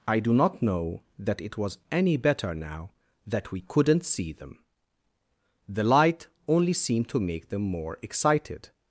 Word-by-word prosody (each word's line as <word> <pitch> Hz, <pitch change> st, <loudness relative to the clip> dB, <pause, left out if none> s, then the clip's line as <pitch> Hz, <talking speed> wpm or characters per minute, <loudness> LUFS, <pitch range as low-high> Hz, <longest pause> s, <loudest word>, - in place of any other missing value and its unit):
I 110 Hz, 0 st, +3 dB
do 115 Hz, +1 st, +1 dB
not 145 Hz, +10 st, +4 dB
know 85 Hz, -7 st, -2 dB, 0.2 s
that -, -, -3 dB
it 105 Hz, -, -11 dB
was 100 Hz, -2 st, -4 dB
any 175 Hz, -1 st, +3 dB
better 140 Hz, -, +1 dB
now 80 Hz, +3 st, -10 dB, 0.3 s
that -, -, -4 dB
we 95 Hz, -1 st, -7 dB
couldn't 150 Hz, -, +3 dB
see 95 Hz, -, -3 dB
them. -, -, -18 dB, 1.1 s
The 105 Hz, +2 st, -2 dB
light 155 Hz, +8 st, +5 dB, 0.2 s
only 175 Hz, +3 st, +4 dB
seemed 115 Hz, -8 st, 0 dB
to -, -, 0 dB
make 85 Hz, -4 st, -5 dB
them 100 Hz, -, -4 dB
more 85 Hz, -5 st, -5 dB
excited. 150 Hz, 0 st, 0 dB
110 Hz, 160 wpm, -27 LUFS, 90-150 Hz, 1.1 s, light